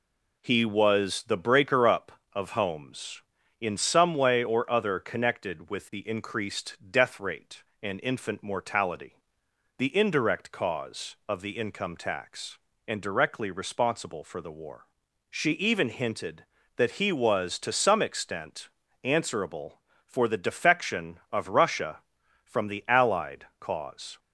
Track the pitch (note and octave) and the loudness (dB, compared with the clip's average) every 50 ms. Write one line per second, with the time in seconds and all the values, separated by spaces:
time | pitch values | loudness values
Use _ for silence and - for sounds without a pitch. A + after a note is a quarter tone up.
0 | _ _ _ _ _ _ _ _ _ - B2 A#2 A#2 A2 G2+ G#2+ G#2+ G#2 G2+ G2+ | _ _ _ _ _ _ _ _ _ 2 4 4 4 2 4 4 6 6 6 4
1 | G2+ F#2 - - - - A2 F#2 E2+ A#2 B2 C#3 D3 - C#3+ B2+ A#2+ A2+ F#2+ E2 | 2 0 -4 -6 -2 -2 -2 0 4 4 6 6 6 4 4 6 6 6 4 4
2 | _ - - _ _ _ _ G2+ F#2+ E2+ - A2+ G#2 F2+ D#2+ D2+ C#2+ C2 - - | _ -10 -20 _ _ _ _ -6 -6 -4 0 0 0 0 -2 -6 -12 -16 -16 -14
3 | - - - - _ _ _ _ _ _ _ _ A#2 A2 G#2 F#2+ - - - E3+ | -14 -14 -14 -16 _ _ _ _ _ _ _ _ -4 -4 -2 -2 -2 2 4 4
4 | F3 F3 E3 C#3+ C3+ B2+ B2 A#2+ A#2+ G#2+ A2+ A#2 A#2+ - A#2+ A#2 G#2+ G#2 F#2+ F2 | 4 4 4 2 4 4 4 4 2 2 0 0 0 2 0 0 2 0 -2 -2
5 | - - - A#2 A#2+ A#2+ A#2 - - G2+ F2 D#2 F2 - G2+ F#2 - - - G2+ | -4 -6 -4 0 0 0 0 -2 -8 -10 -10 -10 -8 -6 -6 -6 -6 -8 -12 -10
6 | F#2 G#2 A2+ A2 - - - A#2 G2+ G2+ - - - - - _ - F#2+ F2+ B2+ | -6 -6 -6 -6 -6 -6 -6 -4 -4 -4 -6 -8 -10 -10 -16 _ -20 0 4 4
7 | B2+ B2 - - G2+ F#2+ E2 - _ _ - - _ _ _ _ - G2+ F#2+ F#2+ | 4 4 2 -8 -6 -6 -6 -8 _ _ -20 -20 _ _ _ _ -8 -8 -6 -4
8 | - B2+ C3 A#2+ - A2+ G#2 - - G2+ G2 F2+ - - - G#2 G2 F2+ E2 C2+ | -2 -4 -4 -2 -4 -6 -6 -6 -6 -6 -6 -6 -6 -2 0 0 0 0 -2 -8
9 | C#2+ C2 _ _ _ _ _ _ _ _ _ _ _ _ _ - B2+ C3+ - F#3+ | -12 -18 _ _ _ _ _ _ _ _ _ _ _ _ _ -4 -4 0 2 2
10 | G#3+ G#3 D#3 C#3+ A#2 G#2 F2+ - - - - - G#2 F2+ E2 D2+ C#2 C2 - - | 2 4 2 2 2 2 0 -2 -4 -18 -6 -4 -2 -2 -2 -4 -8 -10 -12 -12
11 | - - - _ _ - G#2 F2 F#2 G2+ F#2 A2 A2 G#2 - - G2+ F2+ E2+ - | -12 -12 -14 _ _ -6 -6 -6 -6 -8 -6 -6 -8 -8 -6 -6 -6 -6 -6 -8
12 | - G2 E2 C#2+ A1 _ - - - - - _ _ _ _ _ _ - A2 G#2 | -6 -6 -6 -6 -8 _ -14 -14 -14 -14 -16 _ _ _ _ _ _ -8 -8 -6
13 | F#2 G2+ G2 A#2 D3 D3+ - - A2+ G2 F2 F#2 F2+ - - - A#2+ A#2 A2+ - | -4 -2 2 2 0 0 0 -6 -6 -6 -6 -8 -10 -8 -2 0 0 0 0 -4
14 | - F2 E2+ D2+ C#2+ - - F2+ D#2 E2+ D#2 D#2 D#2+ D2 B1 A1 - _ _ _ | -10 -12 -12 -14 -14 -10 -12 -10 -10 -10 -12 -12 -14 -14 -14 -16 -20 _ _ _
15 | _ _ _ _ _ _ - - - D#3 - - F#3 A3 A#3 G3 D#3 A#2 - - | _ _ _ _ _ _ -8 -2 -2 -2 0 0 0 0 2 2 0 0 0 -4
16 | B2+ A2+ G#2+ - G#2+ E2+ D#2+ - - _ _ _ _ _ _ - B2 A#2 - - | -4 -4 -4 -6 -8 -10 -12 -12 -20 _ _ _ _ _ _ 2 2 2 2 0
17 | G3 G#3 F3+ C3+ A#2+ A2 G#2 F#2+ F2+ F2 - - - A#2 A2 - - G3 G#3 G#3+ | 0 0 2 4 4 4 4 4 2 -2 -6 -6 -6 -4 -2 2 4 4 4 4
18 | D3 G#2 - - - - G2 E2 D#2 D#2 _ - - - _ _ _ _ _ _ | 2 -2 -2 -8 -8 -6 -8 -8 -8 -12 _ -18 -18 -18 _ _ _ _ _ _
19 | - B2+ C#3+ E3 - - - G#2+ F#2 D#2+ E2 D2+ D2 D#2 - _ _ _ _ _ | -2 2 2 2 0 0 -4 -4 -4 -4 -6 -10 -10 -12 -16 _ _ _ _ _
20 | _ _ - - A#2+ A2 A2 G2 F2 A#2 - - - F3 F3 F3 - - G#2 F2+ | _ _ 0 2 2 2 2 0 -2 -4 -4 4 6 6 6 6 0 -6 -6 -6
21 | E2 E2 E2+ - _ _ - G#2 F2 F#2 G2+ C3+ E3 D#3+ - - D#2 D#2 D2+ - | -6 -10 -14 -18 _ _ -4 -4 -4 2 4 4 4 4 2 -4 -6 -6 -8 -12
22 | _ _ _ _ _ _ _ _ _ _ - B2 G#2 G2+ G#2 G2+ _ - A#2+ B2+ | _ _ _ _ _ _ _ _ _ _ -4 -4 -2 -2 -6 -8 _ 4 6 6
23 | B2+ A#2 G2 F2 D#2 C#2 C#2 C2+ - - _ _ - - F#2 D#2+ D2 C2 - - | 6 6 2 0 -2 -6 -10 -16 -20 -20 _ _ -6 -6 -6 -4 -6 -10 -12 -16
24 | - - - _ _ _ | -16 -16 -16 _ _ _